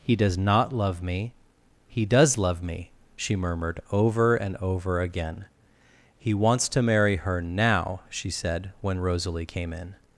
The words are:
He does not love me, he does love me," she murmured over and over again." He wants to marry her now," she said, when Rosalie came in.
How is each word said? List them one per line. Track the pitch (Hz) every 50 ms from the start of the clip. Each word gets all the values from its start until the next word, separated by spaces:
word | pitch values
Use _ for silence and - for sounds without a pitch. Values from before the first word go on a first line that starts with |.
He | _ - 120
does | 101 107 98 90
not | 90 95 101 101 113 123 - 135
love | 117 101 98 90 85
me, | 90 90 90 92 104 120 - _ _ _ _ _ _ _ _ _ _
he | _ - 120 107
does | 98 120 127 156 147 -
love | 113 98 90 87 85 90
me," | 87 85 87 82 - - _ - _ _
she | - - - 107
murmured | 95 90 87 85 85 82 85 85 - - -
over | - 101 110 117 107 113 117 117 120
and | 113 101 98 92
over | - 95 92 92 92 87 95 90 87
again." | 90 87 87 92 82 80 85 95 95 _ _ _ _ _ _ _ _ _ _ _ _ _ _
He | _ - 107 104
wants | 98 107 113 120 123 - -
to | - 139
marry | 120 117 110 107 104 104 101
her | 87 - 98 90 87
now," | 85 85 87 98 110 117 107 90 80 - 92 87 - -
she | - - - 95
said, | - - - 87 82 85 95 95 - -
when | - 98 92 92
Rosalie | 90 90 87 87 87 92 82 85
came | 85 - - 90 87 85
in. | 82 82 90 90 101 _ _ _ _